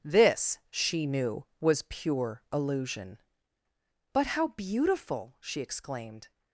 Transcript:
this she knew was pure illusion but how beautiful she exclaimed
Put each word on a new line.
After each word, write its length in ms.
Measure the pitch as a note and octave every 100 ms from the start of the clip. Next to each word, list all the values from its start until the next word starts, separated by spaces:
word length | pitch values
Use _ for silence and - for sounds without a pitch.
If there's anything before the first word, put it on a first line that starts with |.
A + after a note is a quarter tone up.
this 540 | D3+ F3+ A3 G#2+ - - _
she 360 | - - E3 D3
knew 400 | C#3 B2 A2 - _
was 220 | D#3+ D3+
pure 600 | - - D#3 C3+ A#2+ G#2+ _
illusion 640 | D3 C#3+ C#3 C3 G#2+ F#2+ G#2+ _ _ _ _ _ _ _ _ _
but 140 | C4+ C#4
how 200 | D4+ D#4+
beautiful 880 | - F#3+ A3 E4 F#4+ - B2+ A2 _
she 180 | - D3+
exclaimed 720 | B2+ - - B2+ A2+ A2 - _ _